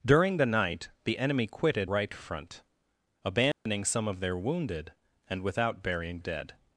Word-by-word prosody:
During 165 Hz, +9 st, +7 dB
the 140 Hz, -3 st, +5 dB
night 110 Hz, -7 st, +1 dB
the 115 Hz, -, 0 dB
enemy 135 Hz, -2 st, +2 dB
quitted 105 Hz, -, +1 dB
right 100 Hz, +2 st, 0 dB
front, -, -, -10 dB, 0.6 s
abandoning 115 Hz, -6 st, +2 dB
some 110 Hz, -2 st, +2 dB
of 95 Hz, -3 st, -4 dB
their 90 Hz, -1 st, -1 dB
wounded, 130 Hz, -, -3 dB, 0.4 s
and 95 Hz, 0 st, -3 dB
without 100 Hz, +2 st, 0 dB
burying 85 Hz, -2 st, -3 dB
dead. 85 Hz, -, -6 dB
110 Hz, 150 wpm, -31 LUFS, 95-135 Hz, 0.6 s, During